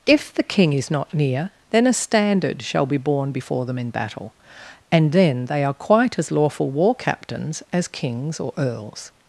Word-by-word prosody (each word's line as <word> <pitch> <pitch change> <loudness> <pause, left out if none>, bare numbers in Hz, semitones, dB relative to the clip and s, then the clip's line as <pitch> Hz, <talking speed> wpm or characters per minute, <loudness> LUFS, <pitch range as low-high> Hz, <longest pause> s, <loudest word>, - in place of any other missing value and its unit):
If 290 +2 +4
the 315 - 0
king 185 - +3
is 135 -2 -2
not 145 0 -3
near, 150 +4 -1 0.2
then 225 +3 +5
a 255 - +5
standard 205 - +1
shall 140 +5 0
be 145 +1 0
borne 140 0 -1
before 125 -1 -4
them 130 0 -5
in 120 -1 -5
battle; 110 -2 -7 0.6
and 160 -3 +4
then 150 -10 +4
they 145 +2 -1
are 140 0 0
quite 220 - +3
as 165 - -2
lawful 150 -2 +1
war 175 - +3
captains 155 -9 -5
as 180 -1 0
kings 145 +2 -6
or - - -6
earls. 115 -7 -6
150 Hz, 185 wpm, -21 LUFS, 130-185 Hz, 0.6 s, then